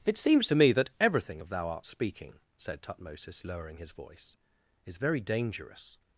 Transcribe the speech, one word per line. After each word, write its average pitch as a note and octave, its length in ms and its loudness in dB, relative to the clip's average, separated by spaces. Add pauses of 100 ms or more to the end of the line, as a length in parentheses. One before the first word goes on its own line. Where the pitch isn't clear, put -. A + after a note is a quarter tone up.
"It G#3+ 120 2
seems D4+ 300 6
to D3+ 100 2
me D3 180 10
that B2 180 2 (100)
everything A#2+ 400 2
of E2 100 -12
thou F2+ 200 -4
art D#2+ 180 -6
speaking," - 560 -6 (160)
said - 260 -8
Tutmosis, E2 640 -12
lowering E2+ 320 -8
his D#2+ 160 -14
voice, - 440 -16 (500)
"is F2 120 -10
very C#3+ 220 0
dangerous." G#2+ 800 -6 (200)